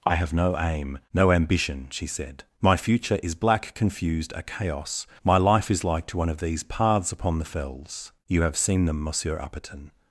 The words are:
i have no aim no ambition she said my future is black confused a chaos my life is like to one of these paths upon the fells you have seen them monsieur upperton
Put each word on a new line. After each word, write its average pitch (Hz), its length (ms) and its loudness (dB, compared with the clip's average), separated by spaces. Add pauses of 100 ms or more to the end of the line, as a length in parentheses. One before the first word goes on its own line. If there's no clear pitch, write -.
i 87 120 4
have 82 180 0
no 87 240 2
aim 76 420 -4 (140)
no 92 180 6
ambition 80 600 2
she - 160 -8
said 69 360 -10 (160)
my 95 160 6
future 110 460 0
is 82 140 -4
black 110 400 0
confused 82 600 -2
a 80 60 -8
chaos - 640 -6 (180)
my 92 140 6
life 101 320 4
is 98 140 0
like 82 240 -2
to - 100 -6
one 85 120 0
of 78 100 -4
these 82 240 -4
paths 107 480 0
upon 85 260 -2
the 78 80 -2
fells 69 640 -10 (160)
you 85 140 2
have 82 160 0
seen 92 280 2
them 78 180 0
monsieur 78 360 -4
upperton 69 520 -12 (180)